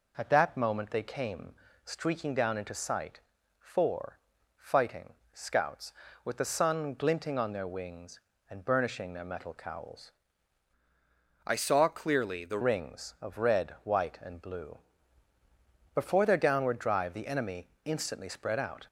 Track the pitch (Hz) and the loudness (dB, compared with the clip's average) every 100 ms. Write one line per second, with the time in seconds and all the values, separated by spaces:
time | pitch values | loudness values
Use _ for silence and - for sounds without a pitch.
0 | _ - 113 143 165 - 117 107 104 113 | _ -10 4 6 6 2 0 0 -2 -4
1 | 104 - 120 87 50 - - _ - - | -4 -6 -6 -6 -12 -18 -20 _ -14 -2
2 | 165 165 151 131 113 107 101 - - 107 | -2 0 -2 2 2 0 -4 -8 -2 -4
3 | 78 - _ _ _ _ - - 156 90 | -4 -14 _ _ _ _ -2 2 2 0
4 | - - _ _ _ _ - 143 117 85 | -8 -14 _ _ _ _ 2 2 2 -4
5 | - - _ - - - 76 - - - | -16 -20 _ -16 -2 0 0 -8 -16 -16
6 | - - - 120 135 - 165 160 147 127 | -20 -10 -8 -4 -4 2 2 2 -4 -2
7 | 143 160 156 135 110 101 95 92 90 85 | 0 0 -2 -2 -2 -2 -4 -6 -8 -12
8 | 87 - _ _ _ 98 95 131 120 - | -18 -20 _ _ _ -8 0 2 2 -4
9 | 90 87 90 87 85 80 - 82 - - | -8 -8 -8 -8 -8 -10 -10 -10 -12 -16
10 | - _ _ _ _ _ _ _ _ _ | -20 _ _ _ _ _ _ _ _ _
11 | _ _ _ _ - 113 - 143 160 - | _ _ _ _ -4 -2 4 6 6 2
12 | 160 143 107 90 87 104 123 101 76 - | 2 2 2 -4 -4 0 2 2 -2 -12
13 | - - 107 98 117 104 80 - 107 101 | -14 -12 -12 0 4 4 2 -8 2 2
14 | 85 - 92 87 92 90 76 - _ _ | 2 -6 -14 -12 -8 -8 -10 -16 _ _
15 | _ _ _ _ _ _ _ _ _ - | _ _ _ _ _ _ _ _ _ -4
16 | - 185 208 175 147 139 131 120 113 101 | 2 4 6 6 4 4 2 0 2 2
17 | 90 104 110 139 107 90 - _ 151 156 | 0 -4 -4 -2 -2 -6 -12 _ -6 -4
18 | - - 92 - 107 113 110 - - | -4 -6 -10 -6 -2 -2 -2 -8 -16